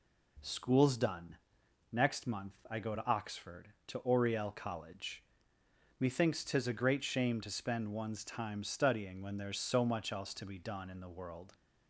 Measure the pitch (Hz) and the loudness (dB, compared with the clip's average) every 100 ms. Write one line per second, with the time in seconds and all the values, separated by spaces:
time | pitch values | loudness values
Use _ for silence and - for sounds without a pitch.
0 | _ _ _ - - - - 131 143 123 | _ _ _ -14 -8 -6 6 8 8 6
1 | 117 87 85 85 _ _ _ _ _ 113 | 0 0 -12 -16 _ _ _ _ _ 2
2 | 139 - 131 104 98 - - 113 107 107 | 2 2 -2 -2 -4 -12 -8 -4 -2 -2
3 | 123 107 - - - 87 107 - - - | 2 0 0 -12 -12 -14 -18 -20 -10 -4
4 | 127 123 117 110 104 - 104 87 80 92 | 2 4 4 2 -2 -4 -6 -6 -10 -12
5 | - - _ _ _ _ _ _ _ _ | -12 -12 _ _ _ _ _ _ _ _
6 | 131 - 170 143 - 151 120 110 123 139 | 0 4 2 2 0 0 0 2 2 2
7 | - 131 127 117 104 - - 117 107 107 | 0 2 2 2 -4 -6 -4 -2 -2 -4
8 | 110 107 - - 113 104 101 - 139 113 | -4 -6 -8 -6 -4 -4 -6 2 4 4
9 | 95 92 98 101 101 98 - 127 120 113 | -4 -8 -6 -4 -4 -4 0 2 2 0
10 | - 101 98 - 98 95 101 98 92 92 | -2 -6 -6 -8 -8 -8 -8 -8 -8 -10
11 | 92 87 90 82 95 - _ _ | -10 -8 -8 -10 -14 -20 _ _